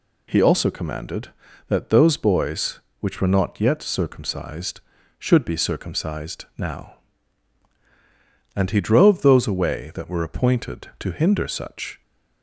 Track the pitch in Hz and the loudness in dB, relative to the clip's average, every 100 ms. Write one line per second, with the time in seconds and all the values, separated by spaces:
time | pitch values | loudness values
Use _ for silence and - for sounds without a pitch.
0 | _ _ _ 104 101 180 98 - 80 57 | _ _ _ 2 4 4 0 -2 -6 -6
1 | 58 92 - _ - - _ 95 - 113 | -6 -8 -10 _ -20 -20 _ -4 4 6
2 | 165 147 107 90 73 80 - - _ _ | 6 4 2 2 0 -4 -8 -10 _ _
3 | 98 - 92 98 87 - 110 151 - - | -6 -2 2 2 0 0 0 0 -4 -4
4 | 82 - 78 76 - 78 92 - _ _ | -4 -4 -8 -8 -8 -8 -8 -12 _ _
5 | _ _ - 160 120 82 - 78 82 - | _ _ 2 2 2 -4 -2 -4 -6 -8
6 | 80 76 78 - - - 87 - - - | -8 -8 -10 -12 -16 -8 -6 -6 -14 -20
7 | _ _ _ _ _ _ _ _ _ _ | _ _ _ _ _ _ _ _ _ _
8 | _ _ _ _ _ - 95 107 90 113 | _ _ _ _ _ -4 0 0 4 6
9 | 202 180 139 127 113 92 85 62 71 - | 6 6 4 4 2 -2 -2 -2 -8 -10
10 | 82 87 82 - 123 123 - 62 - _ | -6 -4 -4 0 0 0 -4 -12 -14 _
11 | 95 85 170 202 71 - - - - - | -8 0 0 0 -2 -6 -10 -12 -14 -14
12 | _ _ _ _ | _ _ _ _